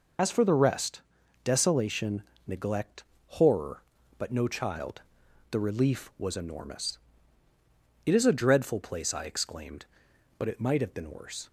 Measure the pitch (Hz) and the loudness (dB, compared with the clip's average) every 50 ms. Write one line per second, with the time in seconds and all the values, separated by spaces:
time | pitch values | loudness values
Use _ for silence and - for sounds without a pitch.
0 | _ _ _ - 185 190 - - 233 196 165 135 139 127 - - - - - - | _ _ _ -2 -2 0 2 2 4 4 6 6 6 4 4 0 -6 -8 -8 -12
1 | _ _ _ _ _ _ _ _ _ 123 131 127 - 185 170 135 107 104 - - | _ _ _ _ _ _ _ _ _ 0 2 2 4 4 2 2 0 0 -2 -4
2 | 113 107 104 98 - _ _ _ _ - 92 90 - 104 107 101 104 _ _ - | -2 -2 -4 -4 -8 _ _ _ _ -10 -8 -4 -2 -2 -2 -2 -4 _ _ -20
3 | - _ _ _ _ _ - - 165 151 113 85 73 67 65 - _ _ _ _ | -20 _ _ _ _ _ 2 6 6 6 6 4 -2 -6 -10 -14 _ _ _ _
4 | _ _ _ _ 104 - 123 123 120 120 - - - 104 85 80 71 67 - - | _ _ _ _ -6 -2 0 0 0 0 -2 -4 -4 -4 -4 -6 -8 -8 -10 -14
5 | - _ _ _ _ _ _ - _ _ - 110 104 104 104 117 131 139 127 - | -20 _ _ _ _ _ _ -20 _ _ -4 -2 -2 -2 2 2 2 2 2 -2
6 | - - _ - 98 95 90 98 87 82 78 69 - 69 - - - - - - | -6 -18 _ -6 -6 -6 -4 -6 -8 -8 -10 -12 -12 -14 -12 -8 -8 -10 -10 -10
7 | _ _ _ _ _ _ _ _ _ _ _ _ _ _ _ _ _ _ _ _ | _ _ _ _ _ _ _ _ _ _ _ _ _ _ _ _ _ _ _ _
8 | _ 151 180 233 247 254 175 117 120 127 135 139 131 - 120 101 - - 104 85 | _ 2 2 4 4 4 2 4 4 6 6 4 4 -2 -6 -8 -6 -8 -10 -6
9 | 80 - - 73 78 76 - - - - - 80 78 73 73 73 - _ _ _ | -6 -6 -6 -6 -8 -8 -6 -8 -8 -8 -8 -14 -12 -12 -14 -16 -18 _ _ _
10 | _ _ _ _ _ _ _ _ - 110 117 - 110 127 143 147 123 92 _ 90 | _ _ _ _ _ _ _ _ -4 -4 -4 -2 -2 0 0 0 0 -2 _ -10
11 | 82 76 - - - - - - - - | -10 -10 -14 -16 -14 -14 -14 -14 -14 -14